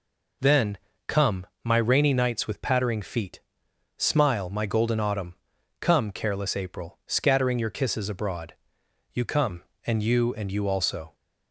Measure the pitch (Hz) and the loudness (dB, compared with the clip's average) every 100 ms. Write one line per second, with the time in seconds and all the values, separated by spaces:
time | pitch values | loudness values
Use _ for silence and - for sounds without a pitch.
0 | _ _ _ _ 135 147 107 101 _ _ | _ _ _ _ 4 4 2 -4 _ _
1 | - - 131 95 92 _ 117 117 113 135 | -2 2 2 0 -8 _ 0 2 4 4
2 | 147 127 123 117 - 104 - 127 123 110 | 4 2 0 -2 -6 -6 0 2 2 -2
3 | - 120 98 - _ _ _ _ _ _ | -2 -4 -4 -10 _ _ _ _ _ _
4 | - 147 147 110 92 104 107 110 117 110 | 0 2 2 2 -2 -2 0 2 2 2
5 | 107 98 90 - _ _ _ _ - 160 | 0 -2 -4 -12 _ _ _ _ 2 2
6 | 110 - 110 98 98 101 92 - 85 _ | 0 -4 -4 -2 -4 -4 -6 -8 -12 _
7 | - - 139 135 127 123 113 - 131 - | -6 -2 2 2 2 0 -2 -2 -4 -2
8 | 98 95 104 87 82 - _ _ _ _ | -6 -4 -4 -4 -10 -16 _ _ _ _
9 | _ - 117 147 120 87 _ _ - 110 | _ -4 -2 0 -2 -4 _ _ -2 0
10 | 107 120 120 117 98 101 101 98 - 87 | 2 2 2 -2 -4 -2 0 0 -2 -6
11 | 80 _ _ _ _ | -10 _ _ _ _